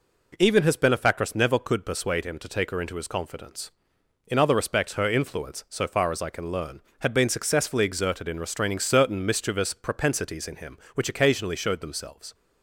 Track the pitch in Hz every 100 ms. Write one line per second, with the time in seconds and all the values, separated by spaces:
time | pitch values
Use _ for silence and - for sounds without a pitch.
0 | _ _ _ - 202 214 156 - 131 120
1 | 117 - - 107 120 123 - 110 87 85
2 | 98 87 87 80 - 104 92 92 85 85
3 | 80 98 85 - 92 - - _ _ _
4 | _ _ _ 127 147 117 - 107 92 -
5 | 104 120 143 90 67 - - - 90 104
6 | 87 82 80 - 85 90 78 69 _ _
7 | 135 120 123 - - 151 - 127 101 90
8 | 92 90 82 82 85 - 101 98 - 127
9 | 135 101 95 113 - 98 95 - - -
10 | 147 - - 80 80 - 76 - - -
11 | - - 139 127 98 87 107 90 78 -
12 | - - - _ _ _